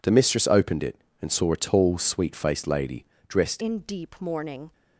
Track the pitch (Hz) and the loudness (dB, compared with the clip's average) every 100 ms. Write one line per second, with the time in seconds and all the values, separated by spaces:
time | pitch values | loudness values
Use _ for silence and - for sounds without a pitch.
0 | - 113 131 117 - 101 - 80 69 - | 6 6 4 0 4 4 4 -2 -4 -8
1 | _ _ 80 - 87 82 - 101 92 87 | _ _ -6 -2 0 0 2 4 4 0
2 | - - 82 - 78 73 76 73 67 62 | -4 -2 -4 -2 -4 -2 -2 -4 -4 -10
3 | _ _ _ 98 85 - 220 220 - 196 | _ _ _ 0 0 -2 -6 -6 -8 -12
4 | 165 - 175 160 151 135 156 _ _ | -12 -10 -8 -6 -8 -12 -16 _ _